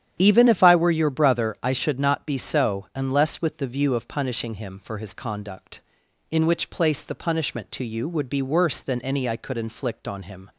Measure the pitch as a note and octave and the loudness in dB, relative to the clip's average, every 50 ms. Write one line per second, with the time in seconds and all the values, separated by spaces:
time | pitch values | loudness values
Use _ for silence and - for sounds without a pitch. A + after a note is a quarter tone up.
0 | _ _ _ - F#3+ G3+ F#3+ A3 B3+ B3 G#3+ - F#3+ F3 F3 E3+ E3 F3 E3+ D#3 | _ _ _ 4 4 6 6 8 6 6 6 6 6 6 6 6 4 2 2 2
1 | D#3+ D3 C3 C3+ D3+ C#3 B2 A#2+ A2+ A2 G#2 _ - B2+ C3+ - - D#3 C3+ B2 | 0 0 2 4 4 4 4 2 0 -2 -4 _ -4 -4 -2 -2 -2 -2 -2 0
2 | C#3+ C#3 C#3+ - _ - C#3+ B2+ - - - D3+ C3 A2 G2 G2 G2+ _ _ C3+ | 0 0 0 -2 _ -6 -6 -6 -4 -2 0 2 2 2 0 -4 -6 _ _ -4
3 | C3+ C3 C3 C#3 D3+ D3+ - - - D#3 _ - C#3+ B2 A#2+ C#3 C#3+ C#3+ B2+ A#2 | -4 0 2 2 2 2 0 -4 -4 -4 _ -2 -6 -4 -2 0 0 2 0 0
4 | - - - D3 C3+ B2+ A#2+ - - A2+ A2 F2+ A2 F#2+ F#2+ G2+ _ - A2 G2+ | -4 -4 -4 -4 -2 -2 -4 -4 -6 -6 -6 -6 -8 -10 -10 -12 _ -10 -8 -8
5 | A2 G2+ - - - A#2+ G#2+ G#2 G2+ G#2 F#2+ - _ _ - - _ _ _ _ | -8 -10 -10 -8 -6 -6 -6 -6 -6 -10 -12 -14 _ _ -18 -18 _ _ _ _
6 | _ _ _ _ _ _ D#3+ D#3+ D#3+ D#3+ E3+ - - _ - - E3+ D#3+ D3+ - | _ _ _ _ _ _ 0 0 2 2 0 -2 -4 _ -2 0 0 0 0 -2
7 | - - C3+ _ - E3+ D#3+ E3 D3 - - A#2 G#2 _ - - C3 A#2 A2 A2+ | -6 -10 -12 _ -4 -2 -2 -2 -2 -4 -6 -8 -10 _ -8 -6 -6 -4 -4 -4
8 | A#2+ E3+ E3+ D#3 C#3 A#2+ C#3+ C#3 C3+ C3 D3 F3 F3+ D#3+ - - - - B2+ B2 | -4 -2 -2 -4 -4 -2 -2 -4 -2 0 2 2 2 0 -2 -6 -4 -4 -4 -2
9 | - C3 C#3 C#3 B2+ A#2+ A#2 - - - C3 A#2 A2+ A2+ - - - A#2+ A2 _ | -2 -2 -2 -2 0 -2 -4 -4 -6 -6 -4 -4 -4 -6 -6 -4 -4 -4 -4 _
10 | _ A#2+ G2+ G2 F2 F#2 F#2+ F#2 F#2+ - _ | _ -8 -8 -8 -8 -10 -12 -14 -14 -18 _